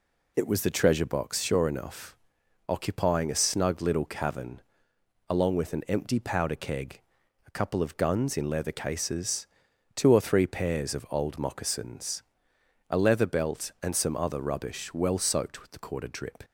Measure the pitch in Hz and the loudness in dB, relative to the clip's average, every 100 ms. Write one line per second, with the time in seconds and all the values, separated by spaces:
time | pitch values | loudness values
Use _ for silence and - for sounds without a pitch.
0 | _ _ _ - 117 101 90 - 87 78 | _ _ _ -4 0 0 0 4 6 6
1 | 78 71 57 - - 92 80 69 - - | 2 -2 -2 -4 2 4 4 0 -6 -14
2 | - - _ _ _ _ - - - - | -18 -20 _ _ _ _ -4 -2 -2 0
3 | 90 85 80 71 - 101 92 85 85 80 | 2 2 0 0 0 2 2 2 0 0
4 | 73 - 76 64 62 64 _ _ _ _ | -2 -2 -4 -4 -10 -14 _ _ _ _
5 | _ _ _ 90 90 90 78 80 - 107 | _ _ _ 2 2 2 0 -4 -2 -4
6 | - 120 - 92 82 76 - 69 69 - | 0 -2 0 0 0 -2 -4 -6 -6 -14
7 | _ _ _ _ - - 104 95 78 - | _ _ _ _ -14 -4 -2 0 -2 0
8 | 80 98 135 80 73 78 78 - 73 80 | 2 2 0 -2 -2 -2 -4 -6 -6 -4
9 | - 82 90 - - _ _ _ _ - | -4 -4 -4 -6 -8 _ _ _ _ 4
10 | 139 113 - 98 92 - 90 80 69 71 | 8 8 6 4 4 0 -2 -2 -2 -6
11 | - 71 76 80 69 - - - 60 57 | -4 -2 -2 -2 -6 -4 -6 -4 -6 -10
12 | - - _ _ _ _ _ _ _ 92 | -8 -10 _ _ _ _ _ _ _ 4
13 | 101 113 101 85 80 76 - _ 90 85 | 6 6 2 2 -2 -4 -10 _ -4 -2
14 | - 76 85 73 69 69 67 - - 82 | -2 -2 -2 -2 -4 -4 -6 -8 -8 -2
15 | 90 92 - 80 - - - - - 67 | 0 0 0 -2 -4 -12 -18 -16 -10 -8
16 | 67 - - - - | -8 -10 -12 -12 -20